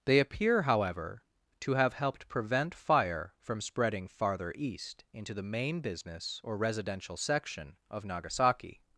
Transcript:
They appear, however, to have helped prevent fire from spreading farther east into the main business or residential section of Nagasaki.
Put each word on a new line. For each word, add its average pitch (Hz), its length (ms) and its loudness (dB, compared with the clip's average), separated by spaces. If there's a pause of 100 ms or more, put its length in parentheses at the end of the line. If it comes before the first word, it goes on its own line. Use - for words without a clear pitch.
They 135 140 8
appear, 214 440 2
however, 101 600 2 (380)
to 135 140 0
have 131 180 4
helped - 340 -4
prevent 127 460 0
fire 92 680 2
from 110 220 -6
spreading 107 460 0
farther 92 480 0
east - 580 -6
into 110 200 -10
the 98 100 -6
main 127 380 -4
business 87 640 -8
or 110 140 -4
residential 104 600 -2
section 82 580 -4 (160)
of 107 140 -8
Nagasaki. 95 760 0 (160)